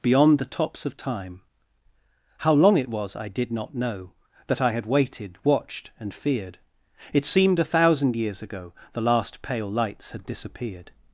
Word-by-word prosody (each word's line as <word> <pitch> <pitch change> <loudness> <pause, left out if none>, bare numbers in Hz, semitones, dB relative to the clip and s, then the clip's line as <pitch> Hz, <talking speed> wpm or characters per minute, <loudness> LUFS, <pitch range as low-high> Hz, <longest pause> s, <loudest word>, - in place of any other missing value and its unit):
Beyond 145 +4 +6
the 135 - -3
Tops - - -4
of - - -5
Time 95 -1 -7 1.0
How 155 - +4
long 190 +8 +7
it 130 -4 -1
was 105 -3 -5
I 110 - -7
did 120 +4 -4
not 115 +5 -6
know, 110 -7 -5 0.3
That - - 0
I 125 -2 +3
had 115 0 -4
waited, 120 -8 -1
watched, 145 -1 0
and 105 -3 -8
feared. 120 -11 -3 0.6
It 145 -1 +3
seemed 190 +2 +5
a - - +5
thousand 160 -6 +3
years 110 -4 -4
ago 95 -5 -11 0.2
The 115 - -4
last 120 -2 +1
pale 110 -6 -4
lights 110 -1 -3
had - - -11
disappeared. 95 -8 -9
120 Hz, 170 wpm, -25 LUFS, 105-145 Hz, 1.0 s, long